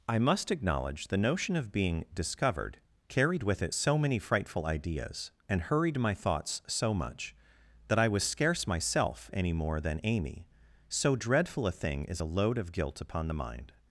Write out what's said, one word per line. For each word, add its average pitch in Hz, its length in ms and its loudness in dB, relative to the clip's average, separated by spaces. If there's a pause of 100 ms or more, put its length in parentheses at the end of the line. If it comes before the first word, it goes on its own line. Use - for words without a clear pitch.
I 113 120 4
must 143 320 4
acknowledge, 78 560 0
the 98 100 2
notion 151 380 2
of 120 160 -2
being 87 420 2
discovered 80 680 -2 (280)
carried 147 360 2
with 98 180 2
it 87 140 0
so 143 240 2
many 139 220 2
frightful 92 480 0
ideas, 80 640 -4 (180)
and 92 140 2
hurried 151 360 2
my 110 140 2
thoughts - 540 -2
so 110 260 0
much, - 420 -4 (520)
that 110 120 4
I 113 80 6
was 101 160 2
scarce - 440 0
myself - 680 0
any 90 200 0
more 78 280 0
than 78 220 -4
Amy, 95 440 -2 (420)
so 139 280 0
dreadful 127 500 0
a 90 40 2
thing 71 340 -4
is 85 160 -6
a 82 60 -2
load 98 320 0
of 90 140 -6
guilt 76 300 -4
upon 80 260 -4
the 80 60 -2
mind. 58 400 -8 (180)